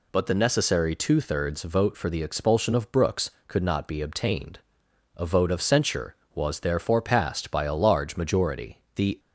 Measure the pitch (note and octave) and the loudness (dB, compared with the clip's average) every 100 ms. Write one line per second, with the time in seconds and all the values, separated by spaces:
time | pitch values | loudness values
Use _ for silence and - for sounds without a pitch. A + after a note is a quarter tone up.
0 | _ F#2+ F#2 F#2+ - - - F2+ D#2+ D#2+ | _ -2 0 2 2 2 2 2 0 -2
1 | - D3+ - D2 D2 D2+ F2 F#2 G2+ - | 2 0 2 -2 -2 -6 -2 0 0 -2
2 | F2+ D#2+ D#2 - - A2+ - A#2+ A2 C3 | -4 -4 -6 -2 2 2 2 -2 0 2
3 | A#2+ - - _ _ G2 F2+ D2+ - D2+ | 2 0 -10 _ _ -2 0 -2 -2 -6
4 | D2 - A2 E2 - - _ _ _ _ | -6 -4 -2 -2 -6 -16 _ _ _ _
5 | _ - E2+ F2+ F2+ D2+ - C#3+ D3 - | _ -8 2 4 4 0 2 2 2 -4
6 | A1+ _ _ - D2 D2 F2 E2+ - A#2 | -8 _ _ -4 -4 -2 -2 -2 2 0
7 | - A#2+ D#2 - - D2+ D2 D#2 G#2+ D#2+ | 2 0 0 -6 -4 -4 -2 2 4 4
8 | D2+ - E2 F#2 F2 B1+ A1+ - _ - | 0 -4 0 0 0 -2 -10 -16 _ -2
9 | G2 - _ | -2 -2 _